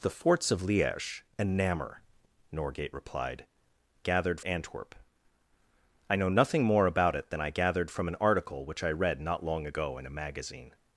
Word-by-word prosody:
"The -, -, +1 dB
forts 175 Hz, 0 st, +3 dB
of 95 Hz, -, +1 dB
Liege 100 Hz, +1 st, 0 dB
and 100 Hz, -2 st, 0 dB
Namur," 95 Hz, -3 st, -1 dB, 0.5 s
Norgate 75 Hz, -4 st, -5 dB
replied, 65 Hz, 0 st, -7 dB, 0.6 s
"gathered 90 Hz, -2 st, +1 dB
Antwerp. 90 Hz, -3 st, -6 dB, 1.1 s
I 100 Hz, -, +5 dB
know 95 Hz, -1 st, +2 dB
nothing 135 Hz, -, +5 dB
more 105 Hz, -4 st, +6 dB
about 90 Hz, 0 st, +4 dB
it -, -, -5 dB
than -, -, -4 dB
I -, -, -1 dB
gathered 90 Hz, -1 st, +1 dB
from 85 Hz, -, -3 dB
an 85 Hz, +1 st, -5 dB
article 105 Hz, -10 st, +2 dB
which -, -, -8 dB
I -, -, +1 dB
read 80 Hz, -2 st, 0 dB
not 85 Hz, +2 st, -3 dB
long 80 Hz, -1 st, -2 dB
ago 70 Hz, -3 st, -4 dB
in 65 Hz, 0 st, -11 dB
a 70 Hz, -, -13 dB
magazine. 75 Hz, -2 st, -8 dB
90 Hz, 170 wpm, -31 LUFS, 75-95 Hz, 1.1 s, more